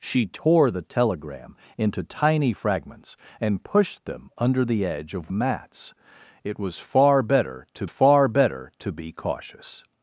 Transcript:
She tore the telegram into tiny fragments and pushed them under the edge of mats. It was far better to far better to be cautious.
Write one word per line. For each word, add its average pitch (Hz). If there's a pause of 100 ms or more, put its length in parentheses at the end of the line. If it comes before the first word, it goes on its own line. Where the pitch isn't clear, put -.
She 123
tore 156
the 90
telegram 73 (220)
into 107
tiny 151
fragments - (240)
and 107
pushed -
them 64
under 127
the 113
edge 78
of 90
mats. 107 (520)
It 104
was 95
far 139
better 101
to 101
far 139
better 104
to -
be 80
cautious. - (180)